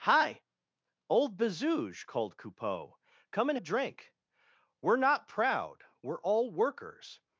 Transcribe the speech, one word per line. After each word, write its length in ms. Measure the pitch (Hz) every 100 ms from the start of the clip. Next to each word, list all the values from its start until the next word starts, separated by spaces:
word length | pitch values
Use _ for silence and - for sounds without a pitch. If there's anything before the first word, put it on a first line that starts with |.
"Hi! 360 | - 294 302 - _ _ _ _ _ _ _
Old 260 | 196 277 185
Bazouge!" 680 | 226 165 294 311 107 87 -
called 280 | 123 107
Coupeau, 640 | - 110 - 110 90 76 _ _ _ _
"come 220 | - 262
and 60 |
a 40 | 277
drink. 540 | 156 226 247 - - _ _ _ _ _ _ _
We're 220 | 156 247
not 260 | 262 294 -
proud; 580 | - 247 180 78 73 - _
we're 180 | - 170
all 300 | 185 214 247
workers." 720 | 160 254 277 87 - - - _